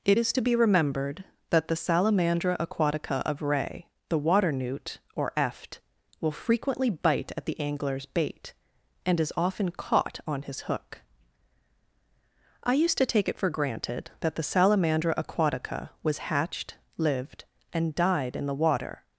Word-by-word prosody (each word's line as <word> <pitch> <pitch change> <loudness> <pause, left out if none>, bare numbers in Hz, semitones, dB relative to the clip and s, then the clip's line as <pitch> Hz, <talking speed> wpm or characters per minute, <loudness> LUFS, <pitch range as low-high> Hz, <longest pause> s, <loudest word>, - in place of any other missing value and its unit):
It 200 +1 +6
is 230 +1 +3
to 260 - +1
be 245 -1 +3
remembered 160 -8 +3 0.2
that 160 -1 +3
the 165 - +1
salamandra 175 +1 +2
aquatica 150 -4 -1
of 150 -1 -2
Ray 145 +3 -2 0.2
(the 160 - +2
water 175 +3 +4
newt 130 0 -5 0.2
or - - -1
eft) - - -2 0.4
will 155 -1 0
frequently 250 - +1
bite 165 -6 +1
at - - -6
the - - -3
angler's 140 -2 -3
bait, - - -3 0.5
and 175 -2 +3
is 155 - 0
often 185 +1 0
caught 175 - 0
on 145 -3 -2
his 140 -1 -8
hook. - - -6 1.6
I 245 - +3
used 330 +5 +3
to 265 - +5
take 215 -5 +2
it - - -3
for 185 - +1
granted 135 -6 -3
that 160 -2 -1
the 160 - -2
salamandra 170 -3 +4
aquatica 155 -4 -2
was 150 -2 -1
hatched, 160 +5 -2 0.2
lived, 145 -4 -2 0.3
and 165 -2 -1
died 170 -8 +1
in 140 - -3
the 140 +1 -3
water. 160 -2 0
160 Hz, 155 wpm, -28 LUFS, 145-185 Hz, 1.6 s, It